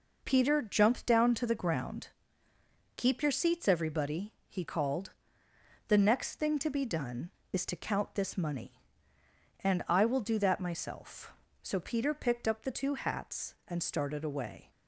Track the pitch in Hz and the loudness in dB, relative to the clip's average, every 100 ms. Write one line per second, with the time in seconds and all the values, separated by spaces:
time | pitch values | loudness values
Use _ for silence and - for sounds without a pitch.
0 | _ _ - 262 254 302 220 - 208 247 | _ _ 2 4 4 2 0 4 4 4
1 | - 226 240 233 226 233 180 131 120 120 | 2 4 4 2 0 0 0 -2 -2 -8
2 | - _ _ _ _ _ _ _ _ - | -12 _ _ _ _ _ _ _ _ 0
3 | 240 247 294 - 339 339 - 165 160 151 | 0 2 0 2 0 2 2 2 2 -2
4 | 143 156 208 _ _ - 170 170 143 143 | -2 -4 -6 _ _ -6 -4 -2 0 -2
5 | 196 _ _ _ _ _ _ - - 208 | -6 _ _ _ _ _ _ -20 2 4
6 | 196 233 - - 302 302 311 277 254 160 | 6 2 -2 -4 0 0 0 -2 -2 -2
7 | 165 123 170 _ _ 180 - 175 - 202 | -2 -6 -8 _ _ -4 -4 -8 -2 -2
8 | 202 - 196 - 160 139 - _ _ _ | -2 -4 -4 -2 -2 -4 -8 _ _ _
9 | _ _ _ _ _ _ 190 180 - 180 | _ _ _ _ _ _ 0 0 2 4
10 | 220 262 214 220 190 - 180 165 - - | 4 2 0 2 2 2 -2 -4 -6 -10
11 | - - - - _ _ - 185 - 226 | -12 -18 -18 -20 _ _ -4 -4 -2 -2
12 | 262 302 - 240 - 240 269 - 269 269 | 0 0 0 0 -2 -2 -4 -2 -4 -2
13 | - 127 - - - - - 175 - 165 | -4 -4 -8 -10 -12 -14 -8 -6 -2 -2
14 | 143 147 151 139 117 95 - _ | -2 -4 -4 -4 -6 -10 -18 _